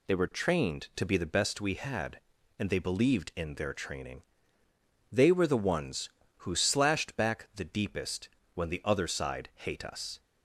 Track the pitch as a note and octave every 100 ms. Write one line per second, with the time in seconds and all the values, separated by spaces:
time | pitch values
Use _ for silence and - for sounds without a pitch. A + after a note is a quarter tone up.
0 | - F#2 F2+ - - F3 G#2 C#2+ - -
1 | F2 F#2+ D#2+ G2+ G2+ - G2+ F2+ C#3 A#2+
2 | C2 - _ _ _ - G2 F#2+ F2+ F#2
3 | B2+ A#2 D#2+ - D#2 C#2+ C#2+ - - C#2
4 | B1+ B1+ _ _ _ _ _ _ _ _
5 | _ G#2+ D3 F3+ E3 B2 G2 E2 C2+ C2+
6 | - _ _ _ - E2+ - C#3 C#3+ D#3
7 | - - A2 A2+ - - E2 G#2+ G2+ -
8 | - - - _ _ - E2 F2 G#2 G2+
9 | E2 - D2 C2 D2 _ - C#2+ - -
10 | - - _ _